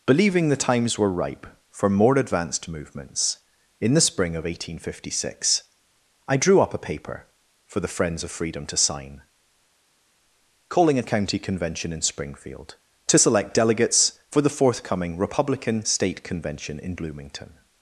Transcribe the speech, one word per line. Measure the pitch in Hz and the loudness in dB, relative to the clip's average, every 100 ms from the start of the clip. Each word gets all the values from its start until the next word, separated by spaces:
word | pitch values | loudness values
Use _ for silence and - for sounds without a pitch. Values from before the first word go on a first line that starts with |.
| - | 4
Believing | 139 208 180 160 | 6 6 4 2
the | 139 | 2
times | - 120 117 113 | 2 2 0 0
were | 101 | 0
ripe | 90 71 65 - - _ | 0 -4 -6 -16 -20 _
for | - 101 | -2 0
more | 98 113 135 | 4 4 4
advanced | 120 90 82 - - | 2 -2 -2 -6 -8
movements, | 78 71 71 67 - - - _ _ _ _ | -12 -12 -14 -10 -4 -4 -4 _ _ _ _
in | 110 | 2
the | 151 | 4
spring | - - 87 | 2 0 -2
of | 82 80 | -2 -6
eighteen | 85 - 82 | -8 -10 -10
fifty | - - 76 - 67 | -10 -10 -8 -6 -6
six | - - - - _ _ _ _ _ - | -4 0 0 -4 _ _ _ _ _ -2
I | 135 | 2
drew | 175 190 | 6 4
up | 113 | 4
a | - | -2
paper | - 78 - - - _ _ _ _ | -8 -8 -8 -12 -16 _ _ _ _
for | 104 | -6
the | 90 | -6
friends | - 90 82 | -2 -2 -2
of | 85 | -8
freedom | - 82 73 | -6 -6 -6
to | 73 - | -6 -2
sign, | - 73 69 67 _ _ _ _ _ _ _ _ _ _ _ _ _ _ _ | -2 -2 -12 -18 _ _ _ _ _ _ _ _ _ _ _ _ _ _ _
calling | - 165 135 | 4 4 4
a | |
county | 117 110 98 101 | 0 0 0 -2
convention | - 92 85 82 85 | -2 -2 -2 -4 -8
in | 80 | -4
Springfield | - - 69 69 71 67 - - _ _ - | -4 -4 -10 -10 -14 -16 -18 -20 _ _ 2
to | |
select | - 151 107 95 | 4 6 4 2
delegates | - 113 110 117 - - - _ | 2 4 4 2 2 0 -2 _
for | 151 | 2
the | 143 - | 2 4
forthcoming | 131 117 - 90 87 85 | 2 2 -4 -4 -2 -2
Republican | 98 - 139 131 - 110 | -2 0 0 -2 -2 -2
State | 107 - 98 82 | -2 0 0 -2
convention | - 90 78 73 - 73 | -6 -6 -6 -8 -10 -10
in | 87 | -8
Bloomington. | 85 80 71 69 - - - _ _ | -8 -8 -10 -14 -16 -18 -20 _ _